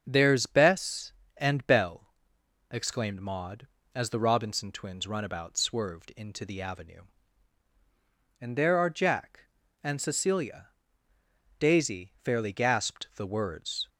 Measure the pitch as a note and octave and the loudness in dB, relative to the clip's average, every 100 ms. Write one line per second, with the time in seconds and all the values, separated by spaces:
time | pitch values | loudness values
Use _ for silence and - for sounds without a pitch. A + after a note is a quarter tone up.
0 | - C3+ C#3 C3+ - C#3 D#3 F#3+ - - | 2 4 6 4 4 6 6 6 -4 -10
1 | - _ _ - C#3+ C#3+ - B2 F2+ E2 | -14 _ _ -4 -2 0 4 4 4 -6
2 | _ _ _ _ _ _ _ A#2+ - - | _ _ _ _ _ _ _ -8 -6 -4
3 | A2 G2 G2 F#2+ F2+ G#2 - _ _ B2+ | -4 -4 -6 -6 -8 -12 -18 _ _ -6
4 | A#2+ A#2 A2+ A#2 G#2+ - G2+ - G2+ F#2 | -4 0 2 2 0 -6 -8 -12 -12 -10
5 | F#2+ G#2+ G#2 F2 E2+ - - A#2+ G2+ E2 | -8 -6 -6 -8 -6 -4 -2 -2 -4 -8
6 | - - G#2+ - G#2 F#2+ F#2 F2+ E2+ E2+ | -16 -14 -14 -12 -10 -8 -8 -10 -14 -20
7 | G2 _ _ _ _ _ _ _ _ _ | -20 _ _ _ _ _ _ _ _ _
8 | _ _ _ _ A#2+ B2 D#3 F3 F3 D#3 | _ _ _ _ -6 0 2 4 2 2
9 | F#3 A#2+ - - _ _ _ _ C#3+ C#3+ | 2 2 -4 -20 _ _ _ _ -6 -4
10 | - C#3+ F#3+ F#3+ A#2 - - _ _ _ | -4 0 0 0 -4 -10 -20 _ _ _
11 | _ _ _ _ _ _ D3 E3+ C3+ F#2+ | _ _ _ _ _ _ 6 6 4 -6
12 | F2+ _ - A#2+ G#2+ G2 B2 A2+ - - | -10 _ -2 0 -2 2 4 4 0 -8
13 | - - G2 G#2+ G2+ D#2 - - - | -16 -8 -4 -2 -4 -6 -10 -8 -8